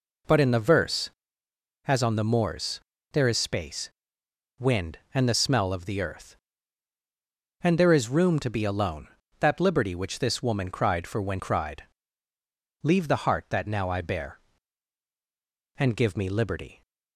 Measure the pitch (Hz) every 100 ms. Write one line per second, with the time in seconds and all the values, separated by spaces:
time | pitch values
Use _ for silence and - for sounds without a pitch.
0 | _ _ - 156 135 120 110 151 - -
1 | - _ _ _ _ _ _ _ - 131
2 | 117 107 107 117 98 - - - _ _
3 | _ 151 127 113 - 117 76 - - _
4 | _ _ _ _ _ _ 123 113 82 -
5 | _ 135 127 113 - 127 95 92 87 98
6 | 85 - - - _ _ _ _ _ _
7 | _ _ _ _ _ _ 175 165 180 156
8 | 113 143 185 156 127 110 104 101 98 76
9 | 76 _ _ _ 151 - 185 151 101 87
10 | 95 - 123 - 123 101 92 - 113 87
11 | - 117 98 95 - 98 76 78 - _
12 | _ _ _ _ _ _ _ _ 143 190
13 | 151 131 - 90 _ 104 104 104 92 90
14 | 85 92 69 - _ _ _ _ _ _
15 | _ _ _ _ _ _ _ - 135 110
16 | 117 107 95 101 104 87 67 - _ _
17 | _